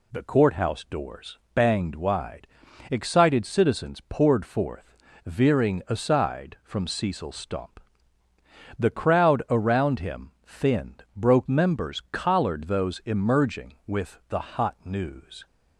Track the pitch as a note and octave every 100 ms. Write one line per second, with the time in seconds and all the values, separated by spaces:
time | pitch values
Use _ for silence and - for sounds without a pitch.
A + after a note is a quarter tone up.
0 | _ E2 - C3 D3 E2 E2+ D2+ - D#2+
1 | C2+ - - - _ - A#2 G#2 E2+ D2+
2 | F2+ G2 A#1+ A1 _ _ _ - - B2
3 | - E3+ E3+ C3+ - - E3+ A2+ C#2+ C#2+
4 | _ - D3+ B2+ - - D2 A#1+ _ _
5 | _ - - F2 C3+ C#3+ A2 F#2 - A2+
6 | - D3+ E2 B1+ C2+ - _ G#2+ F2 -
7 | G#2 F2+ D2 - - C#2+ A#1 - _ _
8 | _ _ _ _ _ - - - A2 -
9 | D#3+ E3+ F3 C3+ - A#2 G#2+ B2 C#3+ C3
10 | E2 B1+ C2+ _ _ - C#3 A2+ B1+ -
11 | - G2 A#2 B2+ - C3+ F3+ C3+ D#2 C#2+
12 | _ - F3 F#3 A#2 D#2 D#2+ G2 F#2 F2
13 | - G#2+ G#2 C3+ C3+ - B1+ - - G2+
14 | F2 - _ F#2+ - - A2+ - F2+ G2
15 | E2 C2+ _ - - _ _